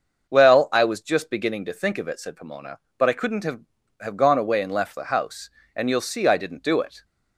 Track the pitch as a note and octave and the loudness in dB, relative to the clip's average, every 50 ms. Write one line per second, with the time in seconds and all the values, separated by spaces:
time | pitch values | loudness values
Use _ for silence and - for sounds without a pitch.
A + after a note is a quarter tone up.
0 | _ _ _ _ _ _ B2+ C3+ C3+ C3 B2+ C#3 D3 - - A#2 A#2 A2+ A2 G#2 | _ _ _ _ _ _ 6 8 8 10 8 8 4 4 2 2 2 2 0 -6
1 | _ - D#3 D3+ D3+ _ B2+ A2 A2 A2+ G#2+ G#2 F#2 F2 F2 - - G3+ G3 - | _ -2 -2 -2 -2 _ -6 -4 -4 -4 -4 -4 -8 -10 -8 -6 -6 -6 -4 -6
2 | A2 D#2+ D#2+ - - F2+ E2 _ F2 D#2 D2 C#2+ C#2 C2+ C#2+ _ _ _ _ _ | -8 -8 -10 -10 -12 -16 -14 _ -18 -16 -16 -16 -14 -16 -18 _ _ _ _ _
3 | C3 B2 B2 - - A#3+ A3 G#3 - D#3+ C3 A#2 _ _ _ _ _ _ _ _ | 2 2 2 -2 -6 -6 -6 -6 -6 -8 -8 -10 _ _ _ _ _ _ _ _
4 | G#2 A2+ G#2 G2 C3+ C#3+ C#3+ C3 G#2+ G#2+ A2+ G#2+ F#2+ F#2+ G2 G2+ G2 - - - | -12 -12 -2 2 4 4 4 2 2 0 0 0 -2 -2 -2 -4 -4 -4 -8 -14
5 | C#2+ - C3+ G#2+ C2+ - - - - - _ _ _ _ _ - A#2 B2 B2+ B2 | -8 -4 -4 -4 -4 -6 -12 -18 -20 -20 _ _ _ _ _ -6 -4 -2 -2 -2
6 | - - - A#3+ G3+ C3+ G#2 F2+ G2 F2+ E2+ D#2+ - D3+ D#3+ B2 - - - - | -4 -6 -6 0 2 2 2 2 -2 -10 -12 -6 -4 -2 -2 -2 -2 -6 -12 -20
7 | _ _ _ _ _ _ _ | _ _ _ _ _ _ _